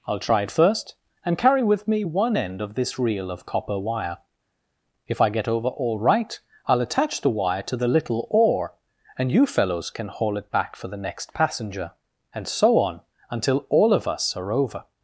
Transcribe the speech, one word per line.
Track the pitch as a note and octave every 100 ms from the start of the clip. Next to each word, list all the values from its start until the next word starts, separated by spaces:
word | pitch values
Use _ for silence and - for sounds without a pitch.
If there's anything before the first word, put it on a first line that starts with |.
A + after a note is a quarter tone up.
| -
I'll | G#2
try | - A2
it | G2+
first, | - F3 A3 - _ _ _
and | F3 E3+
carry | B3 C4+
with | A3+ G#3 -
me | G#3+
one | F#3+ E3 A#3+
end | F#3 F#2 F#2+
of | G#2
this | A2+ B2 -
reel | A#2+ G2+ F#2
of | F2+ -
copper | G#2 - G2+
wire. | G#2 A2+ F2 E2+ _ _ _ _ _ _ _ _ _
If | A2+
I | A2
get | A2 A2
over | A2+ A#2+
all | - B2 G#2+
right | A#2 G#3+ A3 - _ _
I'll | - B2
attach | A#2+ - D4+ -
the | C#3
wire | G#2+ F#2 F#2+
to | -
the | A#2+ B2
little | A#2+ - A#2 -
oar | A3 A3 G2 F2 _ _ _ _ -
and | B2+
you | D#3
fellows | C#4 - F#2+ F2 -
can | - G#2
haul | - G#2+ G#2
it | -
back | G2+ F2+ -
for | F#2+
the | G2+
next | F#2+ - -
passenger, | - D#3+ - A2 F#2+ E2+ _ _ _ _
and | A2 F#2
so | - A3+ G#3
on | G2 E2+ _ _ _
until | A#2+ C3+ C3+ -
all | D3+ A3
of | E3+ G2
us | D#2 - F#2+
are | F#2
over." | A#2+ B2+ G2 - _